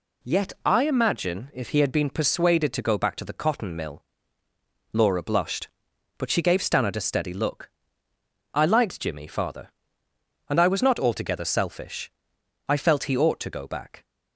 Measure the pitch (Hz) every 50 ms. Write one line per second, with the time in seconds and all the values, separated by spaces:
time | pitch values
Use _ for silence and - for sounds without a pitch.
0 | _ _ _ _ _ 120 139 196 196 202 - _ _ 143 180 226 277 311 277 247
1 | 233 214 135 - - 90 85 92 123 143 - 131 120 - - 147 143 135 127 151
2 | 147 139 _ - 147 - - - 170 175 175 160 156 135 - - 113 117 107 95
3 | - 101 - - 98 87 - - - 156 147 - 113 92 82 82 80 76 71 80
4 | _ _ _ _ _ _ _ _ _ _ _ _ _ _ _ _ _ _ - 110
5 | 113 101 92 90 85 - 107 101 80 - - - - _ _ _ _ _ _ _
6 | _ _ _ _ 131 - - 175 156 180 180 190 - - - 147 120 101 95 107
7 | - - - 98 82 90 90 95 110 101 - _ - _ _ _ _ _ _ _
8 | _ _ _ _ _ _ _ _ _ _ - 147 156 170 208 240 240 185 - -
9 | - 95 76 73 73 - - - 92 78 67 67 - - _ _ _ _ _ _
10 | _ _ _ _ _ _ _ _ _ _ 143 160 170 185 190 190 240 269 240 -
11 | 139 120 104 - 98 - 92 85 85 - - 117 98 90 - - 65 - - -
12 | - - _ _ _ _ _ _ _ _ _ _ _ - 147 143 - 170 151 135
13 | - - 135 123 147 165 - _ - 95 - 73 69 71 82 78 - - - -
14 | _ _ _ _ _ _ _